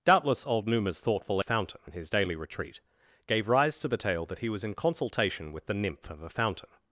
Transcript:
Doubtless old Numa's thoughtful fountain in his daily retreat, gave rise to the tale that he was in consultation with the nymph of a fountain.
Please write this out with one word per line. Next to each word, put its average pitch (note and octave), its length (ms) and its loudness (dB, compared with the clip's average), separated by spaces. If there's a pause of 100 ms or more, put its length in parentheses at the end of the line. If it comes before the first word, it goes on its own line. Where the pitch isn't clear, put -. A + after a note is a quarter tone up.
Doubtless D3+ 440 4
old A2 200 2
Numa's A2 320 2
thoughtful G2 440 0
fountain G#2+ 440 -2
in - 60 -16
his E2 180 -10
daily F#2 280 2
retreat, - 420 -8 (480)
gave A2 220 0
rise C#3+ 300 4
to D3 100 -4
the A#2+ 80 0
tale E2+ 300 0
that F#2 120 -8
he A#2 100 -4
was G#2+ 140 -4
in G#2+ 100 -4
consultation A2 760 -2
with D#2 160 -10
the G#2 80 -2
nymph G2+ 340 -4
of D#2 140 -12
a E2 60 -12
fountain. A2 400 -2 (220)